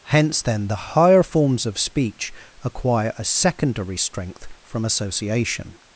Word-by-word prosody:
Hence, 155 +1 +3
then, 105 -4 -3
the 105 +6 -6
higher 180 +3 +8
forms 145 -9 +1
of 110 -4 -6
speech 125 -8 -2 0.3
acquire 115 -3 -2
a 115 - -8
secondary 110 - 0
strength 95 0 -4
from 115 -1 -7
association. 105 +2 -2
115 Hz, 130 wpm, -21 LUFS, 105-150 Hz, 0.3 s, higher